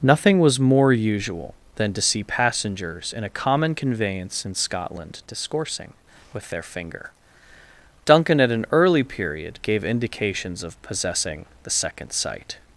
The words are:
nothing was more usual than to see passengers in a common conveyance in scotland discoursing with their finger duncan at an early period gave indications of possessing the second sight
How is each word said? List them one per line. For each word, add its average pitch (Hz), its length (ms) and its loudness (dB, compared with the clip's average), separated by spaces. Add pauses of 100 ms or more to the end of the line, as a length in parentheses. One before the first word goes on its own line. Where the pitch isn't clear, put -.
nothing 156 380 6
was 139 200 6
more 135 320 6
usual 104 640 -2 (200)
than 104 180 0
to 101 80 -4
see 104 220 0
passengers 98 920 -4
in 113 80 -6
a 101 60 -6
common 151 460 0
conveyance 107 720 -4
in 98 80 -6
scotland 85 720 -6
discoursing - 680 -8 (400)
with - 160 -10
their 85 120 -6
finger - 500 -12 (960)
duncan 156 340 6
at 127 120 6
an 117 200 0
early 165 320 4
period 82 600 -6
gave 107 200 0
indications 101 760 -4
of 85 220 -12
possessing - 600 -6 (180)
the - 80 -10
second - 400 -4
sight - 460 -6 (180)